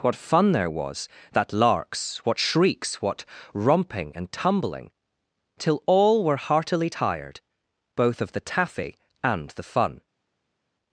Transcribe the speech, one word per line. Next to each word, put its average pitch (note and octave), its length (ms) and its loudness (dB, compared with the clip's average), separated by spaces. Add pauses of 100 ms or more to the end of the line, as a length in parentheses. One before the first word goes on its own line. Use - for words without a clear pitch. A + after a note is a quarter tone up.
What B2 140 2
fun F#3+ 360 2
there G2 180 2
was, D2 380 -6 (260)
that G#2 200 0
larks, - 680 0
what A2+ 160 -2
shrieks, - 600 0
what - 220 -4 (300)
romping G#2+ 640 0
and F2 160 -8
tumbling, G2+ 580 -2 (680)
till D#3 280 -2
all G3+ 380 4
were D3 140 2
heartily E3 520 0
tired, E2 540 -4 (540)
both B2 260 2
of G#2 100 -4
the - 80 -6
taffy - 580 -4 (260)
and F2+ 280 -2
the - 120 -14
fun. F#2 380 -2 (920)